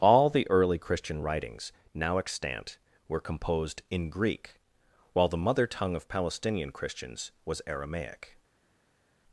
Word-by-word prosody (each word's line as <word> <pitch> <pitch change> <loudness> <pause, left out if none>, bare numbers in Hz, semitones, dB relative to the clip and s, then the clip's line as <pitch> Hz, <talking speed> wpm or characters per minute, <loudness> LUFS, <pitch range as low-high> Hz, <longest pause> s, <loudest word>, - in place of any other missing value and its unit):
All 135 +5 +10
the 140 -4 +3
early 90 -2 +6
Christian 75 - -3
writings 75 0 -4 0.2
now 85 +4 +1
extant 95 - -3 0.3
were - - 0
composed 80 -1 -2
in 85 -4 -2
Greek, - - -1 0.6
while 90 -1 +6
the 85 - -3
mother 120 +8 +3
tongue 95 -6 -2
of - - -7
Palestinian 90 -3 -1
Christians - - -7
was - - -4
Aramaic. 75 +5 -7
85 Hz, 130 wpm, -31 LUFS, 80-95 Hz, 0.6 s, All